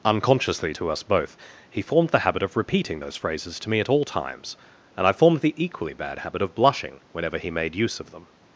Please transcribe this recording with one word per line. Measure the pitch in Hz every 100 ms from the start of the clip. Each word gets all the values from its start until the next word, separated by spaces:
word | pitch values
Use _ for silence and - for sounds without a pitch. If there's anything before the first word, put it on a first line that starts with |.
Unconsciously | 110 107 - 131 - 82 82
to | 78 85
us | 76
both, | - 95 71 - - - -
he | -
formed | - 156 170
the | 135
habit | 92 87
of | 95
repeating | - - 98 - 78
those | 71 -
phrases | 87 78 87 82
to | 107
me | 110
at | 104
all | 143
times, | 143 87 67 64 - - - - _ -
and | 92
I |
formed | 98 165 156
the | 151 -
equally | 175 - 80
bad | 69 71 -
habit | 85 90
of | 95
blushing | - 131 - 67 69 _
whenever | 85 82 80
he | 85
made | 82 82
use | 85 113 -
of | -
them. | 82 87 _ _